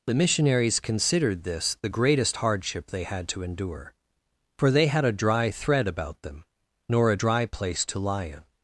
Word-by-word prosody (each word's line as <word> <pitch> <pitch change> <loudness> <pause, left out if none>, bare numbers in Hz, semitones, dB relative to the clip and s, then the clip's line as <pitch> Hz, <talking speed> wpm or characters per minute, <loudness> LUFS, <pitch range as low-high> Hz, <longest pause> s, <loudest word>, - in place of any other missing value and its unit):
The 115 - 0
missionaries 140 -7 +3
considered 110 - 0
this 85 0 -2
the 110 - -4
greatest 125 +5 +2
hardship 95 -5 -3
they 95 -3 -6
had 90 -1 -8
to 95 - -4
endure, 90 -3 -9 0.6
for 135 -1 +4
they 150 +3 +5
had 150 -1 +1
a 120 - +3
dry 110 +2 +1
thread 135 -1 0
about 90 - -7
them, 75 +3 -14 0.4
nor 115 -2 +4
a - - +2
dry 115 +3 +1
place 95 -5 -3
to - - -5
lie 100 -1 -3
in. 75 -1 -14
110 Hz, 180 wpm, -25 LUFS, 95-125 Hz, 0.6 s, they